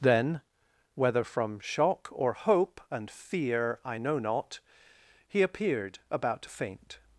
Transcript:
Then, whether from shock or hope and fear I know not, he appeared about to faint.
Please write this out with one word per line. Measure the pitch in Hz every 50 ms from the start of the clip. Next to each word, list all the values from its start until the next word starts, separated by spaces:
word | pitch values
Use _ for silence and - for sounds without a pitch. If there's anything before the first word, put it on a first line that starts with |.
Then, | 131 131 120 113 120 147 165 147 _ _ _ _ _ _ _ _ _ _ _
whether | - 131 123 113 120 113
from | - - 127 113 107 107 101
shock | - - - - 147 180 185 - _ -
or | - - 135 123 -
hope | - - 220 208 175 190 - _ - - _
and | 143 117 107 -
fear | - - - - - 180 147 123 117 117 117 117 117 - _
I | 127 117
know | 113 117 139 156
not, | 139 110 107 113 131 - _ - - _ _ _ _ - - _ _ _ _ _ _ _
he | _ - 202
appeared | 190 185 - - 214 196 143 113 98 98 - - _ _
about | - 135 143 123 110 - -
to | -
faint. | - - 135 101 95 - - _ - - _ _ _